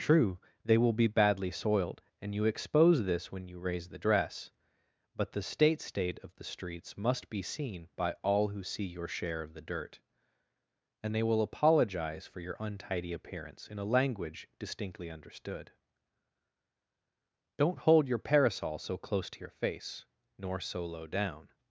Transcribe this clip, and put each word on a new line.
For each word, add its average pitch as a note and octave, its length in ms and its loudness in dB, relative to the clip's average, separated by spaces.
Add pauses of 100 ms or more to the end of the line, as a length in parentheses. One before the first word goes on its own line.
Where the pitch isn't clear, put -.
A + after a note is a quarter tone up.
True, B2+ 380 4 (260)
they A2+ 140 6
will A#2 140 4
be A2+ 120 4
badly G#2 460 4
soiled, G2+ 500 0 (180)
and G#2 140 -6
you G#2 100 0
expose D3 600 4
this F2+ 280 -2
when F#2 160 -8
you F2+ 120 -12
raise F2+ 300 -4
the - 100 -14
dress, G2+ 500 0 (680)
but - 180 -2
the G2+ 100 -4
state D#3 360 2
state F2+ 440 -4
of - 140 -18
the - 60 -12
streets - 540 -10
must A#2 320 -2
be G2+ 140 -4
seen F#2+ 520 -8
by F2 280 -2
all G2+ 240 2
who G2+ 160 -6
see G2 240 -6
your F2 200 -6
share E2 360 -4
of D#2 100 -12
the D#2+ 80 -12
dirt, D#2+ 380 -8 (1040)
and G#2+ 100 -4
they A2 80 0
will A2+ 220 2
apologize G#2 840 2
for - 140 -14
your F2 200 -8
untidy F#2+ 540 -4
appearance - 540 -10
in G#2 100 -10
a G2+ 80 -4
language G#2+ 720 -2
distinctly F#2 540 -8
understood. D#2+ 600 -12 (1800)
Don't D#3+ 220 2
hold D#3+ 300 8
your A#2+ 180 -2
parasol A2+ 540 2
so - 180 -6
close - 320 -2
to - 100 -16
your F2 120 -10
face, - 540 -6 (300)
nor F#2 240 -6
so F2+ 240 -6
low E2 220 -8
down. E2 460 -4 (180)